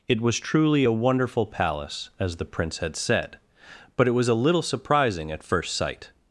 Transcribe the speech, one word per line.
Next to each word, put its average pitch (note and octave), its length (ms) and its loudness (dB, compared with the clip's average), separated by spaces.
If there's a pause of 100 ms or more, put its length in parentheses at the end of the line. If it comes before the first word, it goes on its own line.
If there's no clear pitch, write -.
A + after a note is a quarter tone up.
It A#2 140 2
was A#2 180 0
truly D3+ 460 2
a A#2 100 4
wonderful A#2+ 540 0
palace, D2+ 720 -4
as F2+ 180 -2
the - 80 -6
Prince - 340 -4
had D#2+ 180 -6
said, - 420 -4 (580)
but B2 120 4
it B2 40 2
was A#2+ 160 2
a A#2+ 60 4
little C#3+ 280 2
surprising A#2 680 0
at D#2 120 -8
first - 340 -2
sight. - 360 -6 (200)